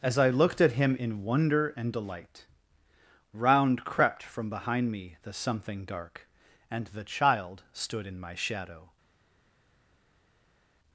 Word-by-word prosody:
As 130 -1 0
I 135 -2 +7
looked 160 +8 +4
at 160 -6 +7
him 135 +1 +3
in 115 -5 -5
wonder 150 +5 +2
and 120 -1 -4
delight, 100 -7 -9 0.9
round 130 +2 +5
crept - - +2
from 115 -2 -8
behind 120 +2 -2
me 90 -5 -11
the 100 - -12
something 110 -4 -5
dark, 85 -2 -11 0.4
and 115 -1 -5
the 105 +2 -11
child 105 -7 +1
stood 110 -3 -6
in 90 -2 -12
my 85 -1 -11
shadow. 90 - -6
115 Hz, 130 wpm, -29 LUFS, 100-130 Hz, 0.9 s, I